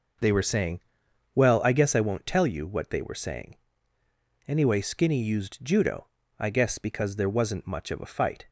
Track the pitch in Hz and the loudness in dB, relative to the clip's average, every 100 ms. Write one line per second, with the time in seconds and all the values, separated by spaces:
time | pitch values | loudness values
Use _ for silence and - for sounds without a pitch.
0 | _ _ 110 101 - 113 87 87 _ _ | _ _ 2 2 2 -2 -2 -6 _ _
1 | _ _ _ - 131 113 127 127 143 117 | _ _ _ 2 4 6 4 4 2 2
2 | 107 95 - 185 165 78 80 101 - 76 | 0 -2 -2 0 0 -2 -4 -6 -4 -6
3 | - - - 62 - - _ _ _ _ | -6 -8 -8 -8 -12 -20 _ _ _ _
4 | _ _ _ _ - 147 139 104 - - | _ _ _ _ -4 2 2 2 -2 -2
5 | 170 139 110 107 98 - 127 208 156 - | 0 0 0 -2 -2 -10 0 2 2 -2
6 | - _ _ _ 107 117 117 - 110 - | -12 _ _ _ -2 0 0 0 -6 -4
7 | 104 101 98 110 110 95 - 80 - 80 | -4 0 0 0 0 -2 -6 -8 -6 -8
8 | - - 107 - - | -8 -2 -2 -2 -18